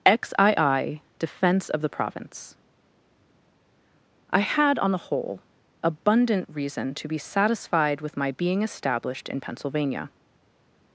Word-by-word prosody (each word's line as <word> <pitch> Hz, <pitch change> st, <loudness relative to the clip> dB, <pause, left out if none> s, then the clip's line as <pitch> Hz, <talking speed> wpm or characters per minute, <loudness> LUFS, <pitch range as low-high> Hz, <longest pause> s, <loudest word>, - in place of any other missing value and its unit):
X 215 Hz, +5 st, +5 dB
I 205 Hz, +1 st, +7 dB
I 145 Hz, 0 st, +2 dB, 0.2 s
DEFENSE 180 Hz, +3 st, +1 dB
OF 155 Hz, -, -1 dB
THE 150 Hz, -, 0 dB
PROVINCE -, -, -7 dB, 1.8 s
I 180 Hz, -, +5 dB
had, 285 Hz, +7 st, +3 dB
on 195 Hz, -, +2 dB
the 185 Hz, -3 st, -4 dB
whole, -, -, -3 dB, 0.4 s
abundant 210 Hz, +5 st, +3 dB
reason 140 Hz, -2 st, -5 dB
to 155 Hz, -, -7 dB
be 155 Hz, 0 st, -3 dB
satisfied 170 Hz, -6 st, +1 dB
with 150 Hz, -1 st, -8 dB
my 140 Hz, -1 st, 0 dB
being 180 Hz, +8 st, 0 dB
established 130 Hz, -, -3 dB
in 135 Hz, -, -4 dB
Pennsylvania. 140 Hz, +2 st, -4 dB
160 Hz, 125 wpm, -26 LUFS, 145-200 Hz, 1.8 s, I